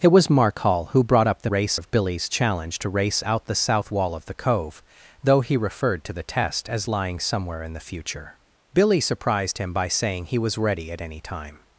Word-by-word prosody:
It 175 Hz, -2 st, +8 dB
was 185 Hz, -4 st, +8 dB
Mark 125 Hz, -7 st, +5 dB
Hall 90 Hz, -5 st, +1 dB
who 130 Hz, -, +6 dB
brought 115 Hz, -2 st, +5 dB
up 110 Hz, -, -1 dB
the -, -, -2 dB
race 100 Hz, -3 st, +1 dB
of 85 Hz, +2 st, -4 dB
Billy's 95 Hz, -7 st, 0 dB
challenge 90 Hz, -8 st, -1 dB
to 105 Hz, -, -4 dB
race 100 Hz, +1 st, +1 dB
out 110 Hz, +2 st, -2 dB
the 110 Hz, -, -3 dB
south 105 Hz, +1 st, +1 dB
wall 95 Hz, -4 st, -1 dB
of 80 Hz, -, -10 dB
the -, -, -10 dB
cove, -, -, -2 dB, 0.4 s
though 135 Hz, 0 st, +6 dB
he 135 Hz, +2 st, 0 dB
referred 110 Hz, -6 st, -1 dB
to -, -, -8 dB
the -, -, -8 dB
test -, -, -2 dB
as 115 Hz, -1 st, -4 dB
lying 95 Hz, -4 st, -2 dB
somewhere 85 Hz, -3 st, -3 dB
in 80 Hz, -, -10 dB
the 80 Hz, -, -10 dB
future. 80 Hz, 0 st, -9 dB, 0.4 s
Billy 195 Hz, +1 st, +5 dB
surprised 100 Hz, -6 st, 0 dB
him 95 Hz, -2 st, -5 dB
by 90 Hz, 0 st, -1 dB
saying 90 Hz, -1 st, -1 dB
he 105 Hz, -, -3 dB
was 115 Hz, -2 st, -1 dB
ready 100 Hz, -7 st, -2 dB
at 85 Hz, -, -9 dB
any 80 Hz, -2 st, -11 dB
time. 75 Hz, -2 st, -11 dB
100 Hz, 225 wpm, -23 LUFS, 85-115 Hz, 0.4 s, It